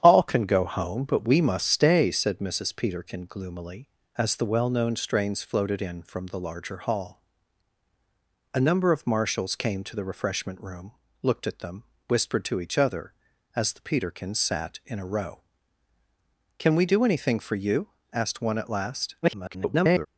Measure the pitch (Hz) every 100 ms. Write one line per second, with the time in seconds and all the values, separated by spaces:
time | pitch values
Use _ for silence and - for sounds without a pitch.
0 | 170 185 - 131 98 95 90 - 92 104
1 | 139 143 110 151 147 92 - - 147 175
2 | 104 - 107 98 98 - 98 - 113 87
3 | - 92 87 101 92 87 85 95 139 _
4 | _ - 113 - 110 113 123 123 117 113
5 | - 104 101 101 - 107 101 101 92 87
6 | 82 92 92 95 87 85 - 98 - 107
7 | 90 - _ _ _ _ _ _ _ _
8 | _ _ _ _ _ 131 135 185 180 156
9 | - 110 110 - 95 - 117 98 98 110
10 | 95 - 104 - - 92 95 90 95 _
11 | _ _ 131 120 110 - 87 95 - _
12 | - 120 - 113 - 101 87 - 139 87
13 | - _ _ _ _ - 110 - - 147
14 | 90 - 95 104 - 82 80 - - 110
15 | 92 104 92 - _ _ _ _ _ _
16 | _ _ _ _ _ _ 160 156 180 202
17 | 240 160 - 113 - 104 101 120 208 _
18 | _ 120 110 - 113 110 - 104 98 131
19 | - - - 101 92 - - 160 180 175
20 | 76